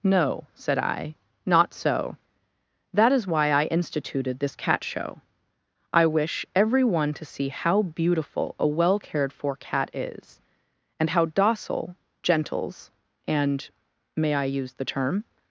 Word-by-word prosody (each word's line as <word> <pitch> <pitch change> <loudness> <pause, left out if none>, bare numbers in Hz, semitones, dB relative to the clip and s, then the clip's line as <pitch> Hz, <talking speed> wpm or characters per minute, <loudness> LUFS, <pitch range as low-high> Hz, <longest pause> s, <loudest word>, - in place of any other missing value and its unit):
"No," 190 -7 +2
said - - -1
I, 75 - -2 0.3
"not - - +5
so. - - -1 0.8
That 220 +6 +6
is 255 -7 +2
why 155 -3 +3
I 145 +1 +4
instituted 145 -6 -2
this 140 -1 -2
Cat - - +1
Show; - - -6 0.7
I 165 0 +7
wish 155 0 0
every 220 +7 +5
one 160 -11 +2
to 155 - -11
see 140 -1 -4
how 170 +8 +2
beautiful 165 -4 -1
a - - +3
well 170 +6 +3
cared 145 -8 -2
for 140 -1 -4
cat - - -2
is, - - -8 0.6
and 160 0 +1
how 170 -1 +4
docile, 195 +1 0 0.3
gentles, 155 -3 -1 0.4
and 140 -2 0 0.5
may 155 -1 +1
I 140 -1 +1
use 135 -1 -3
the 135 - -6
term? 135 +12 -1
155 Hz, 145 wpm, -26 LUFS, 140-180 Hz, 0.8 s, I